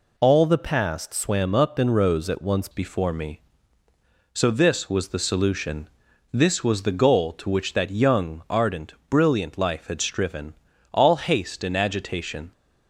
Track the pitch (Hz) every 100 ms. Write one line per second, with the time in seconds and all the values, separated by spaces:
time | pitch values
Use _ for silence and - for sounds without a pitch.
0 | _ _ 127 151 160 165 - 143 98 80
1 | - - - 101 92 104 151 - 123 110
2 | 95 82 90 87 92 98 - - 90 -
3 | 92 82 78 78 _ _ _ _ _ _
4 | _ _ _ - 123 113 175 131 - 98
5 | 85 92 - 95 98 92 - 76 78 _
6 | _ _ _ 117 170 - 120 104 101 92
7 | 131 113 82 - - 95 - - 92 101
8 | 135 117 85 80 - 110 113 87 78 -
9 | _ 143 160 120 80 - 92 80 - 82
10 | - - 92 76 73 - _ _ _ -
11 | 143 170 - 135 90 - 92 92 101 95
12 | - 90 - 80 82 _ _ _